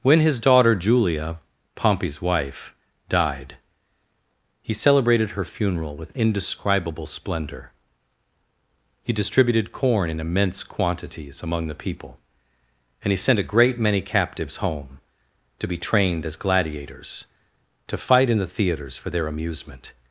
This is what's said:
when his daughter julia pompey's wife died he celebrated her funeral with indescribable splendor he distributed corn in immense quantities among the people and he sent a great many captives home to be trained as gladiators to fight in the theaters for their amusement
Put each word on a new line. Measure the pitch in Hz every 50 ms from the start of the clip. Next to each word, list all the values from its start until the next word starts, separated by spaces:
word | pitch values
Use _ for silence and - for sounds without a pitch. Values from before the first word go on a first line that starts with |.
| -
when | 127 151 165
his | 156 160 139 120
daughter | - 135 127 127 120 117 113
julia | 92 82 104 120 123 107 90 80 76 78 80 82 82 _ _ _ _ _ _ _
pompey's | - - 110 98 92 92 80 71 - 95
wife | 90 90 80 71 69 67 - - - _ _ _ _ _ _ _
died | _ - 87 82 76 69 67 65 - - - _ _ _ _ _ _ _ _ _ _ _ _ _ _ _ _ _ _ _ _ _
he | - 107
celebrated | - - 143 143 139 120 120 120 113 110 95
her | 85 101 90
funeral | - - - 110 98 90 82 80 76 73
with | 73 80 - -
indescribable | 131 113 110 104 101 90 - - - - 101 98 98 92 85 78 80 78
splendor | - - - _ 101 87 82 78 71 - 64 65 - _ _ _ _ _ _ _ _ _ _ _ _ _ _ _ _ _ _ _ _ _ _ _ _ _ _ _
he | - 113
distributed | 110 101 - - 135 123 120 113 113 107 -
corn | - - - 131 117 104 90 82
in | 78 80
immense | 80 82 87 95 101 92 - - -
quantities | - - - 98 87 87 - - 80 - - 73 71 - - -
among | 82 85 85 82
the | 80 78
people | - - 95 80 - - - - _ _ _ _ _ _ _ _ _ _ _ _ _ _ _ _ _ -
and | 101
he | 98
sent | 95 - - 123
a | 101 90 -
great | - 113 120 131 123
many | 117 113 107 101 98
captives | - - - 104 90 - - - 80 76 -
home | - 107 90 80 73 69 65 65 64 _ _ _ _ _ _ _ _ _ _ _ _
to | -
be | 90 90
trained | 85 - - - 104 98 92 87 80 78
as | 80 78
gladiators | - - 95 92 95 87 78 76 73 71 71 67 67 - - - - - _ _ _ _ _ _ _ _ _ _ _ _
to | - -
fight | 95 - - 127 127 135 120
in | 117 104
the | 95 85
theaters | - - 101 90 82 71 73 65 -
for | - - 92
their | 82 87 80
amusement | 78 76 78 80 82 80 71 - - 67 65 - - - _ _ _